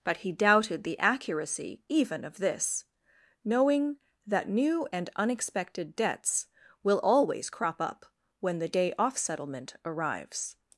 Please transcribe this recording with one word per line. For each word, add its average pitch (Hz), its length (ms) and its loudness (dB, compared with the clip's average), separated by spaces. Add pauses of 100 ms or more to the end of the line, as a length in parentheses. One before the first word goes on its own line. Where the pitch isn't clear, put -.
But 170 140 -2
he 185 140 -6
doubted 208 520 4
the 160 160 -4
accuracy - 880 -2
even 269 380 0
of 156 120 -12
this, - 480 -2 (580)
knowing 285 540 2 (280)
that 208 240 0
new 294 420 2
and 180 240 -4
unexpected 185 800 -4
debts - 520 -2 (360)
will 202 160 4
always 233 500 2
crop - 320 -4
up - 240 -4 (340)
when 175 200 -2
the 165 100 -2
day 180 280 2
off 262 200 0
settlement 143 580 -6 (100)
arrives. 151 720 -6 (220)